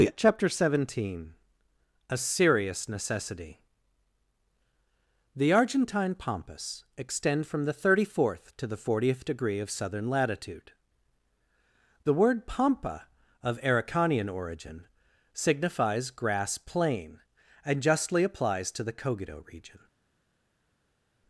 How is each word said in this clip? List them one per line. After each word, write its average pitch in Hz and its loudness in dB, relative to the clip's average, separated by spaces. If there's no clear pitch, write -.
CHAPTER 208 4
seventeen 110 0
A 127 -2
SERIOUS 110 2
NECESSITY 98 -6
THE 143 4
Argentine 208 2
Pampas - -8
extend 147 -2
from 147 -4
the 147 -2
thirty 190 4
fourth 120 -2
to - -6
the 107 -6
fortieth 123 0
degree 123 -2
of 101 -6
southern 104 -4
latitude. 117 -2
The 147 4
word 220 4
PAMPA, 254 0
of 117 -2
Araucanian 131 2
origin, 85 -8
signifies 131 0
grass 101 -2
plain, 120 -2
and 143 -2
justly 156 2
applies 104 -2
to - -8
the 113 -4
cogito 90 -6
region. - -20